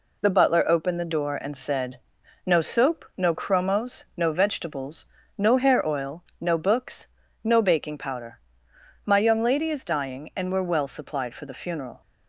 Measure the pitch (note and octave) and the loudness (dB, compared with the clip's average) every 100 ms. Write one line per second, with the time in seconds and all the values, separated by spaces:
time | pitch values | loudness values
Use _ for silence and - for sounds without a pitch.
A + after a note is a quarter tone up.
0 | _ _ G3+ F#3 E3+ E3+ - E3+ F3+ F3 | _ _ 2 4 4 4 4 2 2 -2
1 | E3+ D#3+ D3 C#3+ D3 C#3+ - C3+ B2+ B2+ | -2 -2 -2 -4 -6 -6 -2 -2 -2 -8
2 | _ _ _ _ - F3 D#3 - C4+ D#4+ | _ _ _ _ 2 2 2 2 2 2
3 | - - F3+ E3 - F#3+ F#3 G3+ B3 - | -10 -2 0 0 0 0 2 -2 -2 -10
4 | - - E3 D#3 G#3 - E3 C#3+ C3+ - | -12 -2 -2 2 0 0 -6 -6 -6 -8
5 | - _ _ - G#3 B3+ C4+ B3+ - C#3+ | -10 _ _ 0 2 4 4 2 2 -2
6 | C#3 E3 _ _ E3+ E3 F3 A#3+ - - | -4 -8 _ _ 0 0 2 0 0 -8
7 | - _ _ _ A3 A#3 G3 E3 - D3+ | -8 _ _ _ 2 2 4 2 0 -8
8 | C#3 B2+ A#2 - _ _ _ _ - _ | -6 -6 -8 -16 _ _ _ _ -20 _
9 | - G3+ A3 A3+ A#3 C#4 D#4+ D4 - D3+ | 0 2 4 2 2 0 0 -4 -2 -2
10 | C3+ C3 D3+ - F#3 F#3+ F3+ E3 C#3 - | -2 -6 -10 -6 -2 -2 0 0 0 -6
11 | C#3 C#3+ B2 - C3+ B2+ - E3 B2+ - | -6 -4 -4 -8 -12 -10 -6 -6 -6 -12
12 | _ _ | _ _